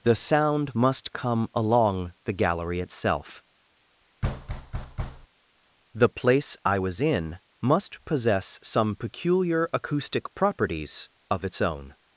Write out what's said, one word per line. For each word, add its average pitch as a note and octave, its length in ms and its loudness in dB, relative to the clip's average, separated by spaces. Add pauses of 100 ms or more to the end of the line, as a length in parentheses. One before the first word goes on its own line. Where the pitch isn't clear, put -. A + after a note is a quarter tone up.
The A#2 120 6
sound D3 580 2
must B2+ 400 2
come A#2 400 0
along G#2+ 600 2 (120)
the G#2+ 80 -2
gallery F2 460 0
itself. - 640 -4 (2500)
The A2+ 140 4
place C3 560 0
I G2 160 2
was F#2 200 -2
in F#2 380 0 (220)
must D3 440 0
possess A2+ 560 0
some G#2+ 360 0
peculiar E3+ 760 0
acoustic - 600 -4
properties F2+ 760 -2 (200)
of F#2+ 140 0
its - 160 -2
own." C#2+ 340 -2 (220)